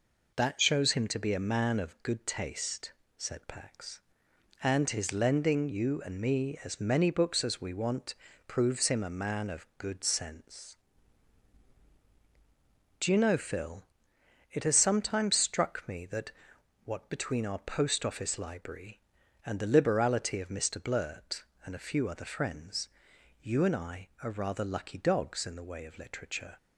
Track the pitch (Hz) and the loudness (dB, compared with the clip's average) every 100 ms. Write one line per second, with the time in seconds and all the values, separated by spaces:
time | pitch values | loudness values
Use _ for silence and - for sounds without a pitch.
0 | _ _ _ - 123 - - 143 139 131 | _ _ _ 0 0 4 4 4 4 2
1 | 110 107 104 98 98 117 117 113 87 - | 0 0 0 0 2 2 4 2 -2 -6
2 | - 117 - - 78 - - - - _ | -4 -2 -2 -4 -6 -6 -6 -6 -12 _
3 | _ _ - - - - - - - - | _ _ -10 -8 -12 -14 -16 -16 -16 -16
4 | _ _ _ _ _ _ 135 135 143 113 | _ _ _ _ _ _ 2 4 2 0
5 | 95 98 120 147 151 147 147 101 120 143 | -2 2 4 4 4 2 0 0 0 0
6 | - 92 117 135 135 - 104 - 104 135 | -4 -2 0 0 0 -6 -10 -4 2 4
7 | 175 165 170 - 123 - 92 92 113 127 | 4 4 2 2 -2 -4 -6 -2 -2 -2
8 | - - - - - - 123 127 - 120 | -6 -14 -18 -20 -4 4 4 4 0 2
9 | 92 90 101 107 104 82 - _ 98 92 | 0 -2 -2 -2 -4 -6 -12 _ -6 -2
10 | - - 82 80 - - - - _ _ | -2 -2 -4 -12 -18 -18 -18 -20 _ _
11 | _ _ _ _ _ - _ _ _ _ | _ _ _ _ _ -20 _ _ _ _
12 | _ _ _ _ _ _ _ _ _ _ | _ _ _ _ _ _ _ _ _ _
13 | - 196 226 175 - 95 80 87 - _ | 4 6 6 4 0 -4 -4 -10 -16 _
14 | _ _ _ _ _ 151 156 147 196 208 | _ _ _ _ _ -2 4 4 6 2
15 | - 214 214 - - - 170 - - 87 | 2 0 2 2 2 2 0 -2 -8 -8
16 | 92 110 - - - - _ _ - 104 | -6 -6 -6 -18 -20 -20 _ _ -8 -8
17 | _ 139 - 123 107 98 - - 143 - | _ -8 -2 0 0 -4 -4 0 2 2
18 | 110 - 95 - 87 87 - 85 98 - | -2 -4 -6 -4 -6 -8 -10 -12 -14 -18
19 | _ _ _ _ - 104 107 143 139 107 | _ _ _ _ -6 -2 6 6 6 4
20 | 120 120 - 101 92 98 - 95 120 123 | 4 2 -2 -6 -6 -4 -4 -4 -2 -2
21 | 78 80 _ - - _ - 90 - 147 | -2 -8 _ -12 -12 _ -12 -12 -4 -2
22 | 110 82 - - 131 80 87 - - _ | -2 -4 -10 -2 -2 -2 -8 -8 -8 _
23 | _ - - _ 107 123 190 127 85 90 | _ -20 -20 _ 0 2 4 2 -4 -8
24 | 95 - 120 104 98 98 101 95 - 95 | -12 -8 -6 -2 -2 0 -2 -2 -4 -2
25 | 165 180 73 - 92 85 87 85 80 - | 2 2 0 -6 -6 -8 -10 -10 -10 -14
26 | 85 - - - - - _ | -12 -12 -8 -8 -8 -18 _